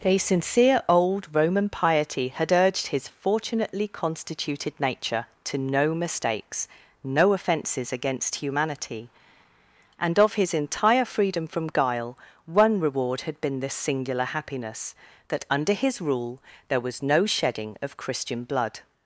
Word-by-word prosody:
A 190 -1 +5
sincere 240 +8 +4
old 180 +3 +4
Roman 175 +7 +3
piety 150 -8 +1
had 160 +6 -3
urged 185 +1 +4
his 140 -2 -3
fortunately 215 0 -2
constituted 160 -5 -5
nature 120 -4 -2 0.2
to 140 - -3
no 140 +3 +1
mistakes, 170 0 -3 0.4
no 160 +9 +5
offences 155 -9 -1
against 130 0 -2
humanity. 140 -5 -3 0.9
And 170 +1 0
of 210 +1 +7
his 185 -5 +1
entire 215 - +3
freedom 190 -7 -1
from 160 0 -4
guile 125 -4 -1 0.3
one 210 +4 +5
reward 130 -5 -1
had 155 0 -8
been 135 -3 -2
this 135 +1 -4
singular 130 -3 -2
happiness, 130 -7 -6 0.3
that - - -4
under 150 +8 +2
his 260 +1 -1
rule 130 -4 -3 0.3
there 130 -3 +1
was 125 +2 -6
no 150 +8 +4
shedding 110 - -1
of 140 0 -7
Christian 125 -1 -4
blood. 120 -3 -2
150 Hz, 135 wpm, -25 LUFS, 130-185 Hz, 0.9 s, of